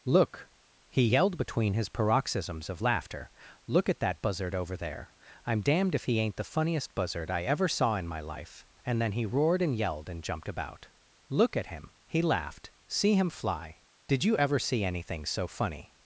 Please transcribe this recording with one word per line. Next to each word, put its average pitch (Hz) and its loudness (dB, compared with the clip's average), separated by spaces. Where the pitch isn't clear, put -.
"'Look!' 147 2
he 127 4
yelled 147 4
between 113 0
his 113 0
paroxysms 104 0
of 87 -6
laughter, 98 -2
'look 156 2
at - 0
that 92 -2
buzzard 95 -2
over 90 -2
there! 82 -8
I'm 113 0
damned 170 2
if 135 -2
he 117 2
ain't 110 0
the - -8
funniest 156 -2
buzzard 87 -2
I 87 -2
ever 151 0
saw 117 2
in 87 -2
my 80 -4
life,' 76 -10
and 120 0
then 113 0
he 110 0
roared 156 2
and 147 2
yelled 80 -2
and 85 -8
jumped 80 -6
about. 80 -8
'Look 175 2
at 123 -2
him,' 76 -12
he 165 0
laughed; 92 -2
'see - 2
him 190 4
fly! 82 -4
did 135 2
you 220 4
ever 143 2
see 120 0
anything 87 -2
so 92 -2
funny?' 85 -4